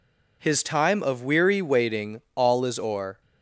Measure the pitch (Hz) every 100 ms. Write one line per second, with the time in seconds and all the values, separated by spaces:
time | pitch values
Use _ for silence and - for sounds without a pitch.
0 | _ _ _ _ 156 143 - 156 160 208
1 | 139 123 127 156 180 202 165 127 117 107
2 | 104 110 _ - 123 123 127 117 110 101
3 | 95 98 _ _